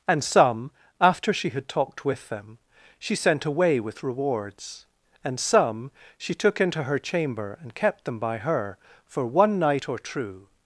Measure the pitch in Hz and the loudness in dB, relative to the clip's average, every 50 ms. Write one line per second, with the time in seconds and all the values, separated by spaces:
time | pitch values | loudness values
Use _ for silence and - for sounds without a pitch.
0 | _ - 175 147 - - - 190 151 127 113 110 120 147 _ _ _ _ _ _ | _ 2 0 0 0 4 6 8 8 8 4 -2 -10 -12 _ _ _ _ _ _
1 | 175 180 175 - - 226 190 - - 175 123 139 - - - 160 135 - _ - | 4 4 4 2 -2 -2 -2 -2 -4 -4 -4 -6 -8 -4 -2 -2 -2 -2 _ -4
2 | - 139 127 - - - 117 104 101 110 110 _ _ _ _ _ - - _ _ | -2 -2 -2 -2 -6 -12 -12 -10 -10 -16 -20 _ _ _ _ _ -20 -20 _ _
3 | - - 214 - - 185 160 139 - 156 143 151 180 175 147 120 104 110 101 - | -6 -6 -6 2 2 2 2 2 0 -2 0 2 4 4 4 2 0 -4 -10 -6
4 | - 135 120 131 139 143 127 107 101 101 - _ - - - - - _ _ _ | -6 -6 -4 -2 -2 -2 -2 -2 -4 -6 -12 _ -18 -16 -16 -18 -20 _ _ _
5 | _ _ _ _ - 143 131 127 - - - 220 160 117 110 110 123 139 _ _ | _ _ _ _ -8 -6 -6 -4 -2 4 4 4 4 4 -2 -6 -10 -14 _ _
6 | - - _ _ - - 175 - - 208 196 - 190 180 160 160 139 127 143 135 | -20 -20 _ _ -6 -6 -6 2 2 2 2 4 0 0 0 -2 -4 -2 -4 -4
7 | - - - 175 160 139 117 107 104 101 104 - 170 120 - - 208 208 - _ | -4 -4 -2 -2 -2 -2 -4 -6 -8 -8 -10 -12 -14 -16 -6 -2 -2 -2 -2 _
8 | _ 147 123 107 117 113 113 110 110 156 165 127 104 101 95 _ _ - - _ | _ -8 -6 -4 -4 -4 -4 -4 -4 -2 -2 -2 -4 -6 -10 _ _ -20 -20 _
9 | _ _ - 151 127 117 123 175 208 214 208 185 165 147 143 135 - - 127 107 | _ _ -6 -4 -4 0 4 4 4 4 4 2 2 2 2 0 -2 -6 -8 -8
10 | - - - 151 120 101 95 92 98 _ _ _ _ | -8 -10 -8 -8 -8 -8 -10 -14 -20 _ _ _ _